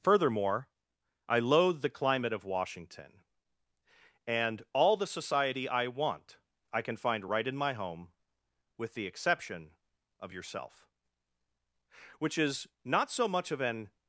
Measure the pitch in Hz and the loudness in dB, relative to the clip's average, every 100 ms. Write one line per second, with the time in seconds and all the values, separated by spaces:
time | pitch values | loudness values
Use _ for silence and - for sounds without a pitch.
0 | - 202 151 110 98 107 135 _ _ _ | 6 6 6 2 0 0 -4 _ _ _
1 | _ _ - 120 120 151 185 156 135 - | _ _ 0 2 6 6 6 2 -4 0
2 | 135 131 120 110 95 92 92 90 82 - | 2 2 0 -4 -2 -2 -2 -6 -14 -16
3 | 69 - _ _ _ _ _ _ _ - | -20 -20 _ _ _ _ _ _ _ -20
4 | - _ - 117 117 110 - - 175 214 | -20 _ -2 0 0 -2 -4 4 4 4
5 | 190 175 - 143 135 131 127 123 123 123 | 0 -6 0 0 0 -2 -2 -2 -2 -2
6 | 147 85 - - _ _ _ 113 117 110 | -2 -2 -10 -20 _ _ _ -4 -4 -2
7 | 123 110 92 107 120 139 143 120 92 85 | 0 0 0 0 0 -2 -2 -2 -6 -8
8 | 87 _ _ _ _ _ _ - 113 120 | -14 _ _ _ _ _ _ -8 -8 -6
9 | 95 - 175 170 - 87 78 _ _ _ | -8 -2 0 0 -2 -12 -12 _ _ _
10 | _ _ 98 92 - 98 65 - _ _ | _ _ -12 -12 -10 -10 -10 -18 _ _
11 | _ _ _ _ _ _ _ _ _ - | _ _ _ _ _ _ _ _ _ -20
12 | - - 156 160 151 135 - _ 123 170 | -20 -6 -4 0 0 -2 -12 _ 0 0
13 | 285 - 226 180 - 143 127 113 107 _ | 0 0 0 0 -2 -2 -2 -4 -10 _